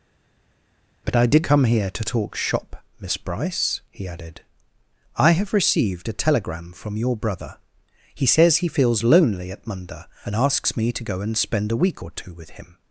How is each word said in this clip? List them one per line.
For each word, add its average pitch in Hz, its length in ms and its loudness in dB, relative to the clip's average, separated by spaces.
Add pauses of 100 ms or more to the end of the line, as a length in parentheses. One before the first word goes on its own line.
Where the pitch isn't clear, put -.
(1040)
But - 100 -2
I 120 120 6
did 151 180 6
come 143 220 4
here 110 260 2
to - 140 -6
talk - 300 -2
shop. - 480 -4 (180)
Miss 92 160 -4
Bryce," - 640 -4 (100)
he 95 160 -8
added." 82 340 -10 (760)
I 147 160 6
have 190 200 0
received 117 560 0
a 110 40 -6
telegram 87 600 -2
from 104 240 -8
your 120 200 -2
brother; 98 420 -6 (560)
he 139 120 0
says 165 300 4
he 175 120 -2
feels 120 340 2
lonely 113 480 4
at - 160 -10
Munda, 90 420 -8 (160)
and 104 100 -4
asks - 420 0
me 117 160 0
to - 100 -8
go 95 180 -4
and 107 160 -4
spend 104 340 -2
a 113 60 0
week 165 280 0
or 87 80 -10
two - 240 -12
with 82 160 -14
him." - 260 -16 (140)